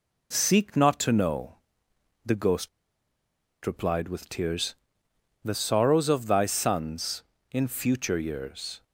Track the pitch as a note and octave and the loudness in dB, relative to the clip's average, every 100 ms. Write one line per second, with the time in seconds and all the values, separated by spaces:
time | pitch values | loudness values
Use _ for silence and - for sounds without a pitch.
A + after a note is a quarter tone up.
0 | _ _ _ - - G3 G#3 C#3+ C#3+ - | _ _ _ -4 2 2 2 4 4 4
1 | - A2+ F2+ C#2+ B1+ - _ _ _ _ | 2 2 2 0 -6 -18 _ _ _ _
2 | _ _ - G#2+ G2+ F2+ - _ _ _ | _ _ -4 0 2 0 -2 _ _ _
3 | _ _ _ _ _ _ - F2 F#2 E2+ | _ _ _ _ _ _ -8 -4 -2 -2
4 | E2+ F2 - - E2+ E2+ - - _ _ | -4 -8 -8 -4 -4 -2 -6 -8 _ _
5 | _ _ _ _ A2 G#2 - G#2+ B2 D#3 | _ _ _ _ -8 -6 0 2 4 4
6 | D3 C#3+ A2 G2 G2+ - B2 F#2 D#2 E2 | 2 -2 2 2 2 0 0 0 -4 -8
7 | - - _ _ _ B2+ C3 - B2 B2+ | -8 -8 _ _ _ -4 -4 -2 -2 -2
8 | - F2 D#2+ C#2+ C2+ D2 - - _ | -2 -2 -2 -6 -8 -10 -14 -14 _